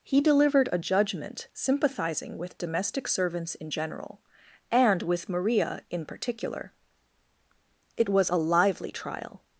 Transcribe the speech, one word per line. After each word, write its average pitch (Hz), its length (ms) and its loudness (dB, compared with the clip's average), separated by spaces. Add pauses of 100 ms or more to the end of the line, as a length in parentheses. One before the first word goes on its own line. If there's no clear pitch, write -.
He 277 160 2
delivered 285 520 4
a 180 80 0
judgment 190 720 -2
sympathizing 262 840 -2
with 180 200 -10
domestic 180 480 -4
servants 170 500 -2
in 156 140 -10
general, - 520 -6 (500)
and 226 320 4
with 170 280 -2
Maria 180 600 0
in 170 160 -4
particular. - 680 -6 (1200)
It 220 140 2
was 190 200 4
a 175 100 2
lively 170 540 2
trial. - 500 -10 (180)